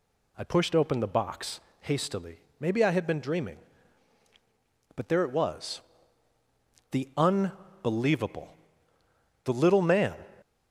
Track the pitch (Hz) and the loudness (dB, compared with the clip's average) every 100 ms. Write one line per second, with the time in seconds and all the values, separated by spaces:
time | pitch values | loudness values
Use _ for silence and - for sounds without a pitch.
0 | _ _ _ - 104 175 170 165 147 127 | _ _ _ -14 0 0 2 2 2 0
1 | 104 113 101 - - - _ _ - 143 | 0 0 -2 -8 -12 -12 _ _ -4 -4
2 | - 98 85 82 _ _ 156 208 214 175 | -4 -8 -10 -20 _ _ -4 2 2 2
3 | 170 156 123 175 107 76 - _ _ _ | -2 -4 -2 -4 -4 -12 -20 _ _ _
4 | _ _ _ _ _ _ _ _ _ - | _ _ _ _ _ _ _ _ _ -12
5 | 120 170 160 139 120 78 - - _ _ | -2 0 0 0 -2 -4 -12 -12 _ _
6 | _ _ _ _ _ _ _ _ _ 135 | _ _ _ _ _ _ _ _ _ -6
7 | 131 - 165 196 190 - - - 120 110 | -4 2 2 4 -2 -6 -20 -6 -2 0
8 | 131 156 104 - - - _ _ _ _ | 2 2 -2 -6 -18 -20 _ _ _ _
9 | _ _ _ _ - 123 170 196 165 190 | _ _ _ _ -4 2 4 6 4 2
10 | 139 82 - - _ _ _ | 2 -4 -18 -20 _ _ _